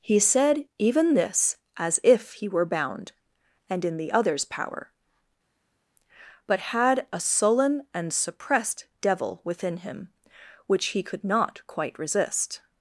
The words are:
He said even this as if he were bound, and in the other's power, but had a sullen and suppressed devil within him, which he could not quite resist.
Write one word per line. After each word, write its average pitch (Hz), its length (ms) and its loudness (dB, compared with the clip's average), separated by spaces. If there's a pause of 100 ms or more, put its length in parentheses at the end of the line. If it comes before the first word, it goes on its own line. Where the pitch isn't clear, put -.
He 208 160 4
said 285 480 2 (120)
even 302 340 4
this - 440 0 (200)
as 165 260 -2
if 214 300 4
he 208 160 -8
were 175 160 2
bound, 156 460 -6 (580)
and 180 160 -2
in 165 120 -2
the 160 140 -6
other's 190 340 2
power, - 460 -8 (1600)
but - 260 0
had 254 400 2
a 185 60 -6
sullen 262 760 2
and 170 180 -4
suppressed - 760 -2 (140)
devil 180 420 -2
within 175 340 -6
him, 180 340 -14 (540)
which 190 220 0
he 196 160 -2
could - 200 -8
not 208 440 -2
quite - 320 -6
resist. - 640 -4 (180)